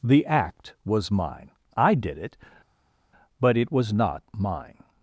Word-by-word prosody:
'The 135 +5 +6
act 155 -1 -1
was 105 -3 -1
mine. 95 -6 -3 0.3
I - - +6
did - - -4
it, - - -11 1.0
but 125 -2 +5
it 120 - +1
was 125 -6 +1
not 110 +1 0
mine. 100 -6 -6
110 Hz, 145 wpm, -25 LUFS, 100-125 Hz, 1.0 s, The